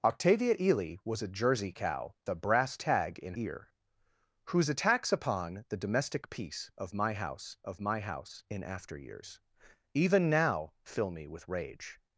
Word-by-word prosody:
Octavia 225 +6 +5
Ely 180 - +3
was 110 -1 -3
a 105 - -3
Jersey 100 +1 +1
cow - - -4
a - - -1
brass - - +3
tag - - +1
in 90 - -10
ear, 115 -3 -6 0.8
whose 170 -3 +3
attacks 210 - +4
upon 100 - -1
the 105 - -3
domestic 110 +8 -1
peace - - -8
of - - -8
my 105 +2 +1
house 105 -2 -7
of - - -9
my 105 +2 0
house 105 -2 -8
in 100 -3 -6
after 90 -4 -9
years 70 -2 -14 0.5
even 180 +2 +5
now 155 - +3
fill 95 - -2
me 80 -3 -10
with 80 +2 -13
rage. - - -7
105 Hz, 160 wpm, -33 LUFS, -, 0.8 s, Octavia